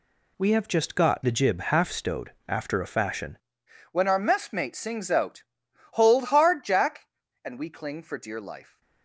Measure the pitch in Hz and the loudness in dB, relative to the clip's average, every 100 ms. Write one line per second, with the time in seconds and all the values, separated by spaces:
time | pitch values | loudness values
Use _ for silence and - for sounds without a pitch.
0 | _ _ _ _ 196 220 - 170 - - | _ _ _ _ 2 2 0 -2 -2 2
1 | 160 - 127 117 135 90 - 156 180 - | 2 2 0 2 0 0 0 0 0 -4
2 | - 71 - _ - 104 - 98 87 117 | -6 -6 -8 _ -6 -6 -2 -4 -2 -2
3 | 98 - 78 - _ _ _ - - 170 | -2 -4 -10 -14 _ _ _ -20 -6 -2
4 | 190 190 214 392 - 190 131 - 220 226 | 2 2 2 -2 -2 -6 -6 -8 -8 -8
5 | 180 156 95 - _ _ _ _ _ - | 0 0 0 -8 _ _ _ _ _ 4
6 | 220 254 247 285 330 320 - 190 269 - | 6 6 4 4 4 2 0 2 0 -4
7 | _ _ _ _ 135 123 165 160 151 151 | _ _ _ _ -14 -10 -10 -10 -10 -10
8 | 160 135 110 110 98 71 - _ _ _ | -10 -10 -8 -10 -10 -14 -18 _ _ _